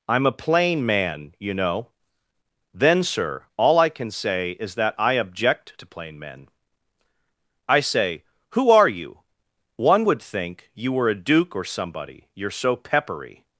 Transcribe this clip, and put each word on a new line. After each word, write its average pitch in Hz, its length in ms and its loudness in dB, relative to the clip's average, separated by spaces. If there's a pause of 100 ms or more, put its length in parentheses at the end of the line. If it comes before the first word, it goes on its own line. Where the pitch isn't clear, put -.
"I'm 127 160 2
a 135 60 4
plain 165 540 0
man, 85 520 -2
you 101 160 -6
know" 95 360 -2 (840)
"Then, 160 300 4
sir, 80 400 -6 (120)
all 139 220 4
I 165 120 4
can 120 200 -10
say 92 500 -4
is 95 160 -8
that 110 220 -2
I 113 160 0
object 110 680 -2
to - 80 -20
plain 80 320 -16
men." 69 300 -16 (1200)
"I 143 140 4
say, 95 420 -2 (280)
who 247 200 4
are 214 160 8
you? 87 320 -8 (560)
One 180 300 4
would 175 180 0
think 90 540 -10
you 123 180 -6
were 127 160 0
a 107 60 0
duke 147 420 0
or 110 80 -6
somebody, 78 680 -10
you're 98 160 -6
so 127 260 -2
peppery. 80 720 -6 (140)